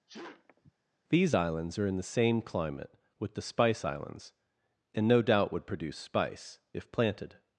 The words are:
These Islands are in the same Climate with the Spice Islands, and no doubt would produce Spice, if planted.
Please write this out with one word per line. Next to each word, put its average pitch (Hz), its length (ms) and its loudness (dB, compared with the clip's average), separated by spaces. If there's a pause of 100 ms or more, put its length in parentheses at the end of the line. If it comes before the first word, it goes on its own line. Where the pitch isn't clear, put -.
(1080)
These 165 280 4
Islands 85 420 0
are 104 100 0
in 95 100 0
the 90 60 -2
same 117 380 2
Climate 78 540 -6 (240)
with - 160 -6
the 101 80 -6
Spice - 420 0
Islands, - 480 -8 (640)
and 107 120 2
no 120 140 6
doubt 104 320 4
would 85 140 -4
produce 78 320 -8
Spice, - 640 -6 (120)
if - 180 -10
planted. 104 460 -2 (220)